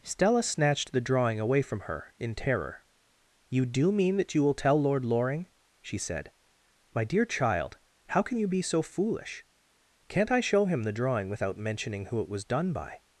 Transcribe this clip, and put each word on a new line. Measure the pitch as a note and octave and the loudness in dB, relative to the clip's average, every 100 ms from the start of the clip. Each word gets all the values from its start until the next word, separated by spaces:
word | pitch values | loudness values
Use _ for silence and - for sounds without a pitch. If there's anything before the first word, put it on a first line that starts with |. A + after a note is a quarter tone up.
Stella | - - F#3+ A#3+ | -10 2 4 4
snatched | - - D3 C#3+ - | 0 2 2 2 0
the | C3 | -2
drawing | A#2+ C3 A#2+ A2 | 2 2 2 2
away | A2 C#3 | 2 2
from | C3 G#2+ | 2 -6
her, | - D#2 - _ | -4 -8 -8 _
in | A#2 | -6
terror. | A2 C#3+ A#2 C2+ - _ _ _ _ _ _ _ | -2 0 0 -2 -10 _ _ _ _ _ _ _
"You | B2+ | -2
do | B2+ B2+ E3+ | 0 2 2
mean | G#3 F#3 F#3+ | 4 2 2
that | F3+ | 0
you | D#3 | 2
will | C#3+ | 2
tell | C#3 C3+ D3+ | 2 2 4
Lord | C#3 C#3 | 2 0
Loring?" | A#2+ A#2 B2+ D3+ F3+ _ _ _ | 0 0 0 -4 -8 _ _ _
she | - G2+ | -10 -8
said. | - D#2+ - _ _ _ _ _ _ | -6 -6 -8 _ _ _ _ _ _
"My | A#2+ | -4
dear | A2 F3+ | 0 0
child! | A#3 - A#2+ F2+ B1+ - _ _ - | 0 0 0 0 -2 -10 _ _ -2
how | F3 | -2
can | - A#3 | 0 -2
you | G#3 | 0
be | F#3 | -2
so | - E3 | 0 -2
foolish? | D#3+ - G#3+ F3+ - - - _ _ _ _ _ _ | -2 -2 -2 -2 -6 -16 -18 _ _ _ _ _ _
Can't | - G#3+ | -2 2
I | B3+ | 2
show | - G3+ | 4 4
him | G3+ D#3 | 4 0
the | A2 | 0
drawing | G#2+ B2+ A#2+ F#2+ | 0 0 0 -2
without | G#2 G2 G2 | -2 -2 -2
mentioning | A2 G#2+ - G2+ | -4 -4 -6 -6
who | G2 A#2 | -4 -4
it | F#2+ | -2
was | G2+ | -4
done | - B2+ F#3 | -2 -2 0
by? | B2 C2+ - _ _ | -4 -8 -14 _ _